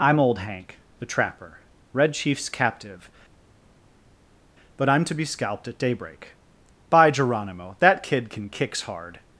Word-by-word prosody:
I'm 150 +2 +5
Old 125 -7 +3
Hank, 95 -2 -12 0.2
the - - -11
Trapper, - - -4 0.3
Red 150 +3 +2
Chief's 145 -2 -2
captive, 100 -6 -4 1.7
but 135 0 0
I'm 145 +5 +4
to 170 - -4
be 160 +1 -3
scalped 120 -6 -6
at 120 - -13
daybreak. 125 -3 -5 0.6
By 165 -1 +9
Geronimo! 105 -9 -3
that 190 +2 +6
kid 125 -7 -3
can 105 -2 -11
kicks - - -4
hard." 85 -1 -12
125 Hz, 140 wpm, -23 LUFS, 100-145 Hz, 1.7 s, By